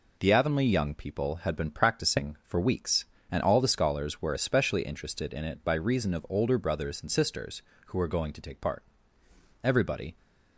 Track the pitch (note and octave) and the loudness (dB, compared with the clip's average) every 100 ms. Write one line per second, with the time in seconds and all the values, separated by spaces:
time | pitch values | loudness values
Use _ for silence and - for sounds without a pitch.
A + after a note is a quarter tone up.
0 | _ _ F#2+ G#2+ D3 C#3+ C3+ F2+ D2 D2+ | _ _ 6 6 6 2 4 2 2 -4
1 | - - C#2+ D#2 F2+ D#2+ D#2+ - A2+ - | -8 -4 -4 -2 -4 -2 -4 2 2 2
2 | - - C#2+ D2 _ F2 G#2+ - - - | -2 0 -2 -12 _ 0 0 -2 -2 -4
3 | - _ _ F2+ - B2+ B2+ - D#2+ D2 | -4 _ _ 0 4 4 2 2 0 0
4 | D2+ - D#2+ C#2 - C3 C3 F#2 C2+ - | -4 -4 -4 -4 0 0 2 -2 -2 -8
5 | - - D2 C#2+ D#2+ - E2+ D#2+ F#2 C3 | -8 -6 -6 -4 -6 -4 -2 0 2 0
6 | G2+ E2+ - G2 A#2 B2+ F2+ D2+ C#2+ C#2+ | 0 -2 -2 0 2 0 0 -2 -4 -6
7 | - - D3+ C#2+ - - _ _ - F#2 | -4 0 0 -4 -10 -12 _ _ -8 -4
8 | F2 E2+ D#2 - - - F2 - _ _ | 0 0 -2 -8 -14 -6 -4 -6 _ _
9 | _ _ _ - _ _ B2 B2+ F2+ - | _ _ _ -20 _ _ 2 2 2 -2
10 | C#2+ - _ _ _ | -8 -12 _ _ _